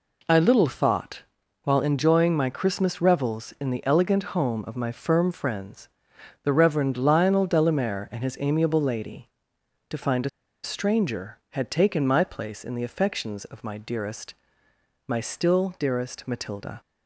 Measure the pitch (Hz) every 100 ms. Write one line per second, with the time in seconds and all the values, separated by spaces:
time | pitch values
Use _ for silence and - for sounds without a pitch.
0 | _ _ - 165 175 254 156 - 131 101
1 | - - _ _ _ _ - 139 147 139
2 | 156 165 170 160 131 - 190 - 185 -
3 | 180 170 123 110 - - 139 123 131 156
4 | 180 196 190 185 131 113 101 117 120 117
5 | - 165 180 170 135 104 98 - - _
6 | _ - - _ 143 139 165 147 135 123
7 | 139 156 190 196 190 165 160 151 117 98
8 | 101 117 123 - 143 156 160 156 139 117
9 | 101 135 - _ _ _ _ _ _ 151
10 | 147 127 131 _ _ _ - - 202 226
11 | 170 104 98 - _ - 127 160 202 175
12 | 131 139 185 - 107 104 - 120 120 -
13 | 196 - 110 104 - 113 110 104 107 117
14 | 104 110 - - _ _ _ _ _ _
15 | - 117 - - 175 185 185 - 139 123
16 | 123 - - 120 - 101 - 117 _ _